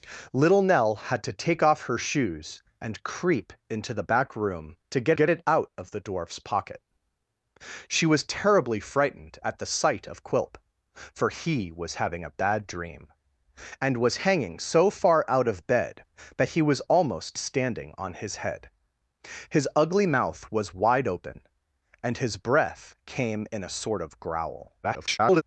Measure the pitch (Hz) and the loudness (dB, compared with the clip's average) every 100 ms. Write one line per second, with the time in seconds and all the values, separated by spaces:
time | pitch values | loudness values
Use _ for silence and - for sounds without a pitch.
0 | - - - 127 160 196 190 160 110 107 | -18 -18 -6 2 6 6 6 4 4 0
1 | - 120 - 107 165 165 156 151 - 117 | -2 -4 -4 -4 -2 4 4 4 0 -4
2 | - 151 110 78 78 - _ _ 123 107 | -2 0 0 -4 -12 -18 _ _ -10 -8
3 | - - 175 135 - - _ 110 104 104 | -10 -2 0 0 -4 -20 _ -8 -6 -8
4 | 85 117 135 113 104 87 78 - _ 135 | 2 2 2 -2 -2 -2 -10 -20 _ -2
5 | 117 160 156 165 - 151 - - 92 104 | 2 4 4 2 2 2 0 -10 -10 -10
6 | - 92 85 - - 101 - - _ _ | -6 -6 -6 -12 -4 -4 -4 -18 _ _
7 | _ _ _ _ _ _ - - - - | _ _ _ _ _ _ -18 -18 -4 0
8 | 165 151 - - 202 202 123 110 - 139 | 4 4 2 0 4 4 4 -4 -2 0
9 | 143 - 78 - 110 - 95 - 160 107 | 0 -2 -20 -6 -6 -6 -6 0 0 0
10 | - 85 - 127 - - _ _ _ - | -10 -16 -2 -2 -2 -10 _ _ _ -20
11 | - - 113 - 170 147 90 82 82 - | -20 -2 0 0 -2 -2 -4 -6 -8 -4
12 | 104 85 80 - 95 107 101 87 85 71 | -4 -4 -10 -2 0 0 -4 -10 -10 -14
13 | 73 _ _ _ _ - - - 135 120 | -20 _ _ _ _ -20 -20 -4 -2 2
14 | 120 - 190 185 95 82 - 165 190 - | 2 2 2 2 0 -8 2 4 4 4
15 | 185 160 - 131 120 95 - 123 69 - | 4 4 4 2 2 -2 0 0 0 -10
16 | _ - - - 131 170 151 131 - 165 | _ -20 -16 -2 0 4 2 2 4 2
17 | 156 82 - - - 135 127 98 71 - | 2 -4 -8 -10 -4 -2 -2 -4 -10 -10
18 | 92 87 104 - 95 - - _ _ _ | -10 -8 -10 -6 -6 -8 -16 _ _ _
19 | _ _ - - - 165 135 151 160 190 | _ _ -18 -18 -2 0 2 2 2 2
20 | 196 131 95 85 - 107 101 92 107 127 | 2 2 0 -6 -6 -4 -4 0 2 4
21 | 117 90 71 - _ _ _ _ _ _ | 0 -4 -8 -18 _ _ _ _ _ _
22 | 123 117 127 98 - 143 101 - - _ | -6 -2 -4 -4 0 2 2 -6 -20 _
23 | - - 120 107 107 90 87 - 117 101 | -10 -4 -2 -4 -6 -8 -8 -8 -4 -4
24 | 80 - 87 80 80 60 - _ - - | -4 -8 -6 -4 -6 -8 -18 _ -6 -4
25 | - - 110 175 | -6 2 4 4